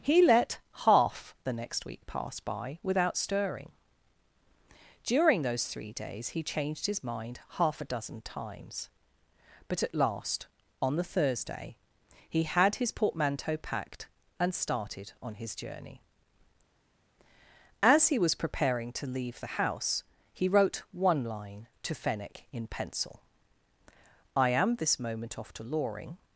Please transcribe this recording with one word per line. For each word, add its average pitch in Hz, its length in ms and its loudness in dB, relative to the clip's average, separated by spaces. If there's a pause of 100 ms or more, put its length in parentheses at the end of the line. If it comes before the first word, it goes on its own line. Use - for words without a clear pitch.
He 349 220 8
let 240 320 6 (280)
half 143 580 6
the 127 100 -2
next 117 320 -6
week - 220 -8
pass - 320 -6
by 113 420 -6
without 185 340 0
stirring. 196 540 -4 (1400)
During 254 380 4
those 123 220 0
three 113 260 -10
days 104 380 -8
he 165 120 -2
changed 151 460 -4
his 202 160 -2
mind 117 360 -6 (180)
half 156 260 2
a 139 40 -6
dozen 110 360 -6
times; 98 680 -10 (800)
but 175 140 -2
at - 120 -4
last, 113 520 0 (360)
on 135 140 2
the 175 80 0
Thursday, - 720 -2 (540)
he 160 140 2
had 185 320 4
his 233 160 -2
portmanteau 156 680 0
packed - 480 -8 (340)
and 180 140 2
started 107 580 -4 (100)
on 107 120 -6
his 107 220 -8
journey. 98 460 -10 (1800)
As 277 280 8
he 262 100 4
was 170 160 4
preparing 123 580 0
to - 140 -6
leave 127 320 -4
the - 180 -8
house 120 480 -2 (300)
he 185 160 0
wrote 196 320 4 (100)
one 175 320 2
line 104 440 -8 (160)
to 160 100 -4
Fenwick 107 580 -4
in 113 160 -6
pencil. - 540 -8 (1160)
"I 127 140 4
am 180 260 2
this - 240 -2
moment 113 380 -6
off - 160 -12
to - 100 -10
Loring. 120 540 -6 (180)